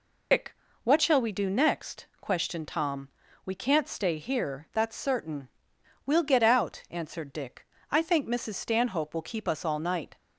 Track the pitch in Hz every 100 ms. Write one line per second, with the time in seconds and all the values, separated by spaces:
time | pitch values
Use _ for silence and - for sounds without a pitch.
0 | _ _ _ 262 - _ _ _ 220 302
1 | - 285 233 196 196 202 294 151 - -
2 | - _ - 175 - 165 156 175 147 139
3 | 139 _ _ - - 190 247 294 - -
4 | 190 156 220 262 151 135 160 214 220 -
5 | 277 160 160 147 135 _ _ _ _ _
6 | - 320 285 254 226 247 175 - - 175
7 | 160 - 143 156 131 - _ _ _ 311
8 | 320 320 214 240 - 196 - 226 240 180
9 | 151 165 - 220 185 156 170 151 165 180
10 | 127 - _